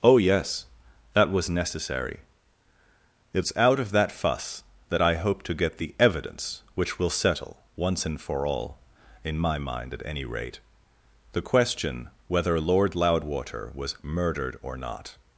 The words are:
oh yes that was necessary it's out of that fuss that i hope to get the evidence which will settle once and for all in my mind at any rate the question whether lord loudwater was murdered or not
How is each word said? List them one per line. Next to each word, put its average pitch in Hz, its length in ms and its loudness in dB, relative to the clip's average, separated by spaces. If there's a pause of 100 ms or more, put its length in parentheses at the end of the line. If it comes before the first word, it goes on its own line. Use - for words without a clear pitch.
oh 127 140 10
yes 95 480 2 (480)
that 101 180 4
was 92 180 0
necessary 80 720 -4 (1120)
it's 92 220 0
out 127 240 4
of 110 120 -4
that 104 200 4
fuss - 520 -4 (260)
that 85 120 2
i 85 140 4
hope 95 280 -2
to 90 100 -4
get 80 240 0
the 78 200 -8
evidence 78 680 0 (120)
which - 240 -2
will 87 100 2
settle - 500 -2 (160)
once 90 300 -2
and 78 140 -4
for 71 260 -4
all 65 340 -4 (440)
in 78 140 -4
my 80 200 0
mind 62 360 -6
at - 120 -10
any 71 200 -6
rate 58 340 -8 (720)
the - 100 -2
question 76 680 0 (180)
whether 85 320 2
lord 90 340 2
loudwater 73 800 -2
was 69 300 -8
murdered 73 600 -2
or 65 140 -8
not - 420 -10 (180)